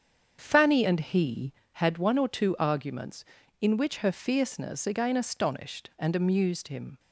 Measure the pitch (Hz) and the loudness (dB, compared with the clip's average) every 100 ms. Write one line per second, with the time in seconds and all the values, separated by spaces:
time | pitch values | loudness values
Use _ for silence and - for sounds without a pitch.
0 | _ _ _ _ - 294 302 285 208 175 | _ _ _ _ 4 6 6 4 4 2
1 | 151 185 147 113 131 _ _ - 165 170 | 2 0 2 -2 -8 _ _ 0 0 2
2 | 185 262 262 - 196 - 151 147 139 127 | 0 0 -2 0 0 2 0 0 -4 -8
3 | 127 - - - _ _ 208 220 294 - | -10 -14 -20 -20 _ _ 0 2 0 0
4 | 202 - - 160 131 - 135 143 - 226 | -2 -2 -2 0 0 -4 -8 -6 -4 -2
5 | 240 254 233 - 165 - - - - - | 0 -2 -4 -2 -2 -2 -10 -14 -16 -4
6 | 160 180 180 190 185 170 - 135 123 135 | 0 2 2 4 2 -2 -8 -10 -10 -16
7 | _ | _